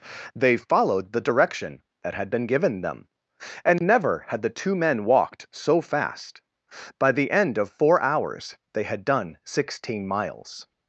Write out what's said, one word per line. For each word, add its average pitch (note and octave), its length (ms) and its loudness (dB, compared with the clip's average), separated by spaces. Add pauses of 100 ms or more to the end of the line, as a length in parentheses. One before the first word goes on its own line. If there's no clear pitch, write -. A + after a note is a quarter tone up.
(340)
They B2 220 4
followed A2 540 0
the A2+ 100 0
direction A2+ 640 0 (200)
that F2 100 -6
had G2 160 -6
been A#2+ 160 -2
given B2+ 340 0
them, D2 300 -8 (560)
and F3 160 4
never E3+ 460 2
had A2+ 140 -6
the A2+ 80 -2
two F#3+ 240 -4
men D#3 300 0
walked G#2+ 480 2
so D#3+ 300 0
fast. - 600 -8 (560)
By C3+ 140 4
the C#3 180 0
end E3 280 2
of G#2 120 0
four D#3 300 4
hours C3 560 -4 (160)
they G#2+ 120 -2
had G2+ 200 -6
done G2+ 400 -2
sixteen A2 640 -6
miles. F#2+ 600 -6 (200)